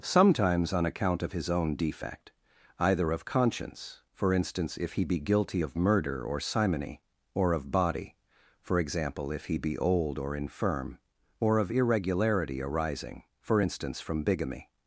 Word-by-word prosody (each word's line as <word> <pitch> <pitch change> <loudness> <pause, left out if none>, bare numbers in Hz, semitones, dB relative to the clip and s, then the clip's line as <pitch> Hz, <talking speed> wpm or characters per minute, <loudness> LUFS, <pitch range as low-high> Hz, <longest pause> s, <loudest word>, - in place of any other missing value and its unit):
Sometimes 100 - +5
on 90 -2 +2
account 90 +1 0
of - - -3
his - - -4
own 85 -3 +1
defect, 80 0 -5 0.5
either 90 -2 +3
of 80 - -2
conscience 125 -3 -1
(for 95 -1 +1
instance 90 -2 -1
if - - -5
he - - 0
be 90 - 0
guilty 100 +3 +1
of 80 -3 -3
murder 85 -8 +2
or 75 - -3
simony), 85 -3 -1 0.3
or 90 -3 +3
of 70 -5 -3
body - - 0 0.5
(for 90 - 0
example 75 -2 -3
if 75 - -7
he 80 -3 -1
be 80 -1 -3
old 85 -6 +1
or 70 +1 -4
infirm), 70 -2 -3 0.4
or 110 -1 +4
of 105 -4 +1
irregularity 100 - +1
arising, 75 +1 -4 0.2
for 110 -2 +3
instance, 95 -4 -2
from 80 -1 -3
bigamy. 80 -7 -2
85 Hz, 155 wpm, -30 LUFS, 75-95 Hz, 0.5 s, Sometimes